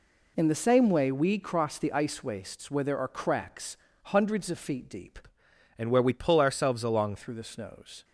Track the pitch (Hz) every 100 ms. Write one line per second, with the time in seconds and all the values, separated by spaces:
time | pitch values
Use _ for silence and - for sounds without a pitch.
0 | _ _ _ - 160 151 233 247 233 165
1 | 135 135 170 208 - 170 151 - 151 143
2 | 151 - 131 101 92 - - 143 139 139
3 | 131 - - 135 92 - - - _ _
4 | - 202 208 214 175 165 - 127 - 101
5 | - - - _ _ _ _ - 113 127
6 | 123 123 - 160 139 - 139 120 117 110
7 | 104 101 - 113 113 - 104 - - -
8 | _